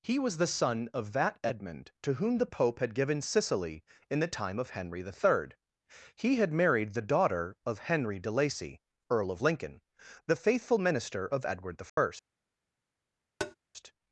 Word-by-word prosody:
He 240 +3 +1
was 250 - 0
the 175 +1 +3
son 115 -6 +1
of 105 -5 -4
that 210 +1 +2
Edmund 90 - -5
to 140 - 0
whom 230 - +1
the 245 - +2
pope 120 0 +1
had 120 -4 -2
given 145 +2 +1
Sicily 85 - 0 0.3
in 140 - +1
the 165 - +2
time 100 - -4
of 125 0 -4
Henry 90 -1 -7
the 100 - -9
Third. - - +3 0.6
He 255 +4 +2
had 205 -7 +3
married 115 - +3
the 120 -2 -2
daughter 85 -1 +2
of 115 -4 -4
Henry 135 -12 +1
de 100 +4 -5
Lacy, 135 - -1 0.3
Earl 100 -3 +2
of 95 +6 -6
Lincoln, 155 - 0 0.5
the 165 - +5
faithful 230 +5 +3
minister 180 -4 0
of 140 -2 -2
Edward 90 -2 -6
I. - - +1
125 Hz, 165 wpm, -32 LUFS, -, 0.6 s, the